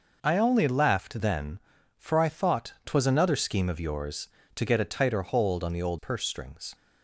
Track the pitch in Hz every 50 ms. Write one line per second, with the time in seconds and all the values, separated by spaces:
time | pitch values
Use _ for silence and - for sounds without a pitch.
0 | _ _ _ _ - 147 165 196 226 247 254 240 170 127 127 135 151 131 101 95
1 | - - - 113 101 107 90 73 73 73 80 98 _ _ _ _ _ _ _ _
2 | - - 160 160 165 156 - - - 180 147 117 - - - _ _ - - 147
3 | 123 135 131 147 180 185 147 - - - - 98 92 90 82 78 82 78 73 73
4 | 73 73 73 - - _ _ _ _ _ _ - 120 101 120 110 107 - - -
5 | 139 127 113 101 92 - - 123 110 98 90 87 87 85 85 87 87 87 87 82
6 | - - 123 107 - - - - 65 65 67 - - - - _ _ _ _ _